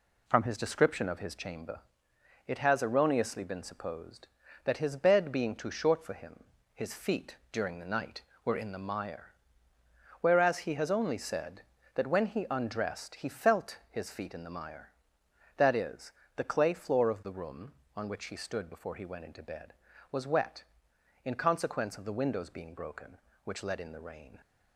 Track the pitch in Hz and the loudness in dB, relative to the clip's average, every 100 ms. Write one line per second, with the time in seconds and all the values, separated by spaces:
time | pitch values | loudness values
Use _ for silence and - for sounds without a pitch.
0 | _ _ _ 120 110 107 110 - 156 - | _ _ _ 6 6 -2 -6 4 4 4
1 | 95 85 95 - 98 82 80 - _ _ | -4 -2 -6 -8 -8 -8 -10 -12 _ _
2 | _ _ _ _ - 131 139 135 120 127 | _ _ _ _ -6 2 4 6 6 6
3 | 156 131 110 - 92 92 - 87 90 82 | 6 4 2 -2 -6 -6 -8 -8 -6 -6
4 | 85 82 - _ - - - 123 151 135 | -10 -18 -20 _ -20 -6 -2 0 -2 2
5 | 180 202 160 131 117 101 117 - 156 160 | 6 6 4 0 0 -2 -6 0 2 2
6 | - 98 82 - - _ _ - 110 - | -2 -12 -12 -18 -20 _ _ -8 -8 -4
7 | - 160 - - _ 110 98 85 87 110 | -2 -2 -2 -20 _ -2 -2 -4 -4 -4
8 | 87 - _ _ - 113 107 95 98 104 | -4 -14 _ _ -2 0 -2 -6 -4 -4
9 | 101 - - _ _ _ _ _ _ _ | -4 -8 -16 _ _ _ _ _ _ _
10 | - - 170 175 175 175 - 147 156 208 | -20 0 6 8 6 2 -4 -2 2 2
11 | 214 113 - 85 78 95 - _ _ - | 2 -2 -2 -4 -4 -14 -20 _ _ -2
12 | 127 180 220 226 180 131 117 113 95 - | 2 2 2 0 0 0 0 0 -2 -2
13 | - - 139 - 226 208 - - _ - | -14 -8 -8 4 4 4 0 -18 _ -8
14 | - - 92 85 85 87 78 73 - _ | -6 -8 -8 -8 -10 -8 -8 -12 -18 _
15 | _ _ _ _ _ - 139 120 85 - | _ _ _ _ _ 4 4 6 -2 -8
16 | - _ _ - 123 - 160 175 - 131 | -18 _ _ -6 -2 4 4 2 0 4
17 | 117 101 98 95 82 67 117 - _ - | 4 2 -6 -8 -10 -10 -14 -18 _ -8
18 | 104 101 - 101 - 113 85 - 95 85 | -6 -6 -8 -10 -4 -4 -6 -10 -10 -8
19 | 92 90 82 78 80 78 - - _ - | -8 -10 -10 -14 -12 -12 -12 -20 _ -20
20 | - 139 135 156 - - _ _ _ _ | -6 -6 0 0 0 -8 _ _ _ _
21 | _ _ 131 120 165 165 160 - 104 - | _ _ -6 0 2 2 0 0 -2 -4
22 | 101 104 139 101 85 87 82 82 78 - | -6 0 0 0 -4 -10 -12 -8 -10 -10
23 | - 90 _ _ - 98 98 90 82 78 | -18 -20 _ _ -8 -6 -4 -4 -6 -10
24 | 82 80 73 101 _ _ _ | -12 -14 -18 -20 _ _ _